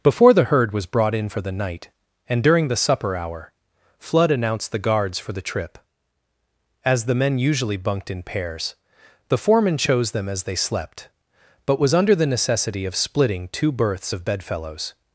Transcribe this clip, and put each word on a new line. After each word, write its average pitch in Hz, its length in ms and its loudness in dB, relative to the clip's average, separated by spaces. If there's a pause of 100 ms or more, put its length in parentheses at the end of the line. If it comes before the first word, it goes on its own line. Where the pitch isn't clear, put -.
Before 240 300 8
the 180 120 6
herd 120 280 2
was 104 140 -4
brought 110 260 0
in 107 160 -4
for 101 140 -6
the 95 100 -6
night, 92 380 -6 (360)
and 120 160 -2
during 156 260 4
the 120 100 -2
supper 107 380 -2
hour, 85 360 -8 (460)
Flood 165 320 2
announced 113 420 -2
the 113 80 -4
guards 104 380 -2
for - 160 -10
the 95 80 -8
trip. - 380 -8 (1040)
As 127 200 2
the 123 100 0
men 131 240 0
usually 127 380 0
bunked 98 340 -4
in 92 100 -6
pairs, 85 540 -8 (540)
the 131 100 2
foreman 208 380 4
chose 123 340 0
them 98 180 -4
as 95 140 -6
they 98 120 -6
slept, - 540 -6 (560)
but 139 140 0
was 143 160 4
under 202 200 4
the 160 120 2
necessity 110 580 -2
of 92 100 -6
splitting 101 540 0
two 156 220 0
berths 113 420 -2
of 90 140 -6
bedfellows. 82 720 -6 (180)